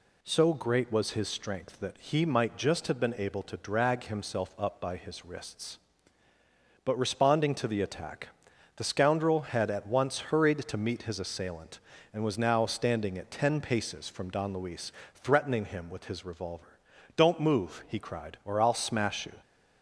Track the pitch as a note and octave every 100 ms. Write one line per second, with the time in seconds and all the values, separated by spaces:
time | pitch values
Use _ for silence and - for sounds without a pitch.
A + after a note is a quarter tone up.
0 | _ _ - - E3 C#3+ A#2 B2 A#2+ A2
1 | G2+ G#2+ G2+ - - F#2+ F2 - F#2+ -
2 | - D3+ E3 A#2+ A2+ F#2+ B2+ E3+ - C3+
3 | A#2+ A#2+ G2 G2+ - G2 - G#2+ B2 B2
4 | - G#2+ - G2+ F#2 - G2+ - F#2 F#2
5 | - F#2+ F2 F2 - - - - _ _
6 | _ _ _ _ _ _ _ _ - B2
7 | B2 - C#3 D#3 D3+ C#3 A#2 G#2 F#2+ -
8 | D#2+ C#2+ - _ - _ _ - A#2 -
9 | C#3+ D#3+ D#3+ D#3+ C3+ B2 G#2 G2+ G2+ B2+
10 | C3+ - - D#3 D#3 D3+ - G#2+ G#2+ A#2+
11 | A#2+ G2 F#2 - F#2 E2 F2 - - -
12 | - G#2+ A2 G2+ A#2 A#2 A2 - B2 A#2
13 | G#2 F#2 - - C#3+ D3+ - A#2 - D#2
14 | - - F#2 G2 G2+ F#2+ F#2 E2 - -
15 | - - - D3 C#3+ A#2+ F#2+ F#2+ E2+ F#2
16 | - F#2+ F#2 E2 F2 E2+ - _ _ -
17 | - - D#3+ E3+ D3+ C3+ F2 - - G#2
18 | - E2+ D#2 - G2+ G#2 A2+ A#2 - A2
19 | G#2 - - - _ _ _ _